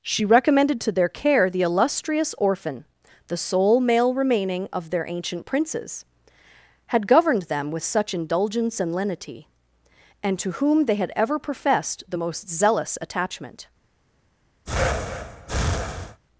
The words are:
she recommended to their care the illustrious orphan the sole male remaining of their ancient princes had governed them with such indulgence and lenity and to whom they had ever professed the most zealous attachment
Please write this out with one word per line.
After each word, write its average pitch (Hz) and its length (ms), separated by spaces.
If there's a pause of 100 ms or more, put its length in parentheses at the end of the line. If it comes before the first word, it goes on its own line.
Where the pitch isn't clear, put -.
she - 220
recommended 269 560
to 233 100
their 175 180
care 247 400
the 180 120
illustrious 233 760
orphan 160 480 (420)
the 170 100
sole 196 420
male 247 340
remaining 202 600
of 165 160
their 165 180
ancient 175 380
princes - 600 (840)
had 214 200
governed 285 360
them 147 280
with 160 120
such - 300
indulgence 196 640
and 170 140
lenity 170 540 (760)
and 196 160
to 190 140
whom 302 320
they 220 100
had 202 200
ever 262 240
professed - 680
the 175 80
most 170 340
zealous 175 520
attachment - 680 (2750)